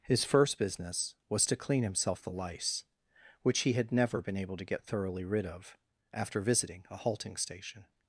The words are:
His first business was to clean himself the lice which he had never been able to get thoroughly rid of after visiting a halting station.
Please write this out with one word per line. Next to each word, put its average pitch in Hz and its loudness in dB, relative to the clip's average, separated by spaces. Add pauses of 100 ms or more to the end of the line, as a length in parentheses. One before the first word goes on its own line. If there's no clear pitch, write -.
His - 2
first 139 4
business 90 -4 (120)
was 107 2
to 139 0
clean 135 2
himself 95 0
the 92 -6
lice 90 -6 (580)
which - 2
he 127 2
had 117 0
never 120 4
been 98 -4
able 95 -4
to 92 -8
get - -4
thoroughly 95 -4
rid 98 0
of 87 -12 (340)
after 110 -2
visiting 92 0
a 95 -12
halting 104 -2
station. 95 -10 (220)